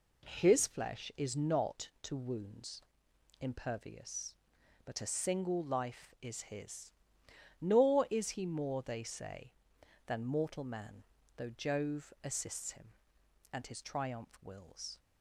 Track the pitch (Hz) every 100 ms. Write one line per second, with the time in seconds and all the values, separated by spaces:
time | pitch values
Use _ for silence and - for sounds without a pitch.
0 | _ _ - - 175 254 - - 117 -
1 | - - 139 131 151 156 113 - - _
2 | - 143 127 117 101 110 - - - _
3 | _ _ _ - 131 120 131 113 - 113
4 | 117 - - - _ _ - - - -
5 | - - - 185 180 175 151 131 123 -
6 | - - 123 110 - 104 101 - - _
7 | _ _ - - - - 170 220 269 277
8 | - 220 208 - 185 156 143 131 127 113
9 | 113 - 107 95 131 _ _ _ - -
10 | - 117 120 147 156 - 131 113 104 101
11 | - _ _ - 123 117 147 143 147 147
12 | - - 139 - - - - - 110 -
13 | _ _ _ _ - 131 - 120 - 143
14 | 131 117 - - - 95 87 - - -
15 | _ _